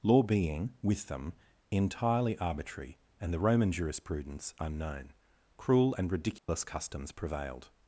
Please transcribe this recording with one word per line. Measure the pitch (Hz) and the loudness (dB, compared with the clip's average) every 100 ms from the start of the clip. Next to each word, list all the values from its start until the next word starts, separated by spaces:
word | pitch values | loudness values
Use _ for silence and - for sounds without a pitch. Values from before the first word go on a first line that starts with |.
Law | 104 127 | 8 6
being, | 107 104 85 76 113 - | 6 2 2 0 -6 -2
with | 98 104 - | 0 0 -2
them, | 67 69 - _ _ _ | -8 -8 -10 _ _ _
entirely | 98 98 - 117 120 120 - | 0 0 0 0 2 0 0
arbitrary, | 87 78 80 - 65 - _ _ | -2 -4 -6 -10 -12 -14 _ _
and | 95 | -4
the | 85 | 2
Roman | 104 117 104 | 4 6 4
Jurisprudence | 85 80 - - 76 71 71 - - | 2 -2 -4 -6 -6 -6 -10 -12 -6
unknown, | 80 76 78 69 67 - _ _ _ - | -6 -4 -6 -6 -12 -20 _ _ _ -10
cruel | - 127 131 127 | 2 4 4 2
and | 92 | -2
ridiculous | 90 107 - - 82 | 0 -2 -6 -4 -4
customs | - 82 - 71 71 | -4 -8 -8 -10 -10
prevailed. | - 76 76 69 64 - _ | -8 -6 -4 -6 -10 -16 _